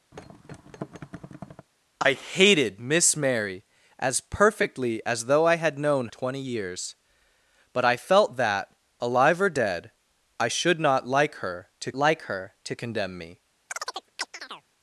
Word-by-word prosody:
I - - +5
hated 190 - +4
Miss 160 +8 +5
Mary 110 -9 -2 0.3
as - - 0
perfectly 205 - 0
as 115 -1 -2
though 145 +4 +4
I 170 0 +5
had 160 -4 -2
known 145 -4 0
twenty 130 +5 -7
years, 110 -9 -7 0.8
but 125 0 -1
I 120 0 +4
felt 130 0 +3
that, 100 -6 -1 0.3
alive 125 +9 +3
or 200 - +4
dead, 150 - -3 0.5
I - - +1
should 175 -1 +1
not 135 -5 +1
like 145 +3 +1
her 90 0 -9
to 125 - -7
like 155 +3 +2
her 95 0 -9
to 135 - -7
condemn 110 -7 -7
me. 85 +1 -17
130 Hz, 125 wpm, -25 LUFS, 115-160 Hz, 0.8 s, I